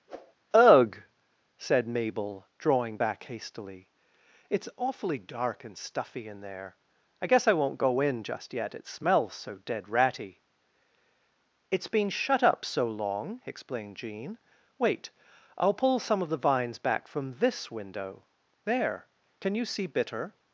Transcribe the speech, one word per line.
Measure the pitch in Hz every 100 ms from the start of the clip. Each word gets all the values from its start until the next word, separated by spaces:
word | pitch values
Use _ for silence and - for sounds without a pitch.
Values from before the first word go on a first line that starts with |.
| _ - - _ _
"Ugh!" | 220 240 147 117 - - _ _ _ _ _
said | - 139 117
Mabel, | 120 110 104 104 98 _ _
drawing | 156 131 117 107
back | 113 98
hastily. | - 117 - - 98 92 _ _ _ _ _ _ _
"It's | 202 - -
awfully | 254 - 196 135
dark | 92 120 123 107
and | 113 95
stuffy | - - 120 - 107
in | 101
there. | 101 95 95 _ _ _ _ _
I | 180
guess | 247 -
I |
won't | 170 143 135
go | 135 123
in | 143 120
just | 107 120 -
yet | 123 104
it | - -
smells | - 160 185 107 -
so | - 95
dead | - 113 98
ratty." | 113 131 120 101 - _ _ _ _ _ _ _ _ _ _ _ _ _
"It's | 185 -
been | 220 202
shut | - - 269
up | 254 -
so | - - 120
long," | 107 104 101 139 247 -
explained | - - 123 104 98
Jean. | 113 104 139 226 _ _ _ _
"Wait. | 233 131 - _ _ - _ -
I'll | 190
pull | 196 262 247
some | - 202
of | 165
the | 156
vines | 143 131 120 117
back | 131 110 -
from | 147 135
this | 123 247 - -
window. | 113 98 98 98 101 _ _ _ _
There! | - 254 156 92 - _ _ _
Can | 190
you | 208
see | 233 - 180
bitter?" | 135 117 113 175 _ _